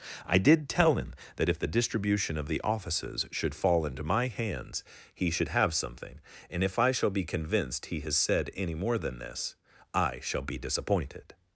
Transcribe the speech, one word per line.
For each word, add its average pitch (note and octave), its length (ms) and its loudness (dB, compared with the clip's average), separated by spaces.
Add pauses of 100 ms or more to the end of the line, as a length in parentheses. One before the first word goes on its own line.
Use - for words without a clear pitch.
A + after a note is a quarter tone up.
(240)
I F2+ 120 4
did C#3+ 320 6
tell D#3+ 260 6
him C2 180 -4 (220)
that C#2+ 140 2
if D#2+ 100 0
the D#2+ 80 -2
distribution G2+ 720 0
of D2 100 -4
the D#2 140 0
offices E2 720 -2
should - 240 -2
fall F2 300 4
into C2 180 -4
my G#2+ 240 0
hands D#2 560 -6 (300)
he F2+ 160 0
should - 200 0
have G#2 260 2
something; A1+ 440 -6 (300)
and F2+ 140 0
if F#2+ 160 0
I B2 120 6
shall A2+ 200 2
be G2 120 0
convinced D#2+ 640 -2
he E2 140 -4
has D#2 160 -2
said F2 380 0
any F2 180 -2
more G#2 240 0
than C2+ 220 -4
this - 360 -8 (380)
I C#2+ 260 0
shall - 220 -4
be C2+ 160 -6
disappointed. C#2 760 -2 (200)